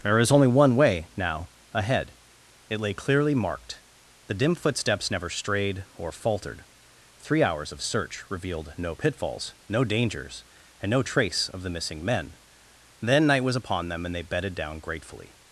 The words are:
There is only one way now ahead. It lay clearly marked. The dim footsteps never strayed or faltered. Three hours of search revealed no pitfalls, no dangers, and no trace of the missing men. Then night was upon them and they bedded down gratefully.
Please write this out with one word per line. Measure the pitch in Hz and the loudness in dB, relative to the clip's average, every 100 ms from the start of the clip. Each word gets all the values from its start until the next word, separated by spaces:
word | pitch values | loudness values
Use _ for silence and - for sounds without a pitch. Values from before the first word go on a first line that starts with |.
There | 104 110 | 4 4
is | 117 | 6
only | 143 131 | 8 8
one | 123 143 | 8 6
way | 120 143 87 82 | 6 4 4 -4
now | - 87 78 85 - - | -4 -2 -4 -8 -16 -4
ahead. | 107 98 117 64 - - _ - - - | -2 0 0 -2 -12 -20 _ -20 -20 -8
It | 107 | -2
lay | 107 | -2
clearly | 98 - 139 147 | -2 2 2 2
marked. | 139 92 69 - - _ - - - - | 2 0 -4 -10 -18 _ -20 -20 -20 -8
The | |
dim | 98 147 | 0 0
footsteps | 170 156 135 - 101 - | 2 -2 -2 -2 -2 -2
never | 95 85 | -4 -4
strayed | - - 101 101 95 95 | -6 -2 0 0 -4 -10
or | - 82 | -8 -8
faltered. | - 117 104 - - - _ - - - - | -2 -2 -2 -6 -14 -18 _ -20 -20 -20 -20
Three | - 156 | -2 2
hours | 120 78 73 | 2 0 -6
of | 78 | -8
search | - 117 76 - - | -4 -2 -4 -10 -8
revealed | 92 92 82 78 76 | -8 -6 -6 -8 -6
no | 85 | -6
pitfalls, | 80 156 - 85 53 - - - | -2 -4 -2 -6 -6 -12 -14 -4
no | 107 | 0
dangers, | 117 107 117 76 65 - - - - _ | 0 0 0 -2 -12 -16 -18 -20 -20 _
and | 95 | 0
no | 127 | 0
trace | 123 143 101 - - | 2 0 0 -2 -4
of | 92 | -6
the | 90 | -6
missing | 85 - 78 | -6 -8 -6
men. | 92 113 76 - - - - - - - | -2 -2 -4 -16 -20 -20 -20 -20 -20 -6
Then | 110 139 151 | 2 4 6
night | 139 | 4
was | 127 123 | 2 -2
upon | - 92 85 | 0 -2 -2
them | 82 87 | -4 -4
and | |
they | 87 | -6
bedded | 82 87 95 | -4 -2 -2
down | 87 78 80 | -4 -6 -8
gratefully. | 82 80 - - 50 - - | -8 -10 -10 -18 -18 -20 -20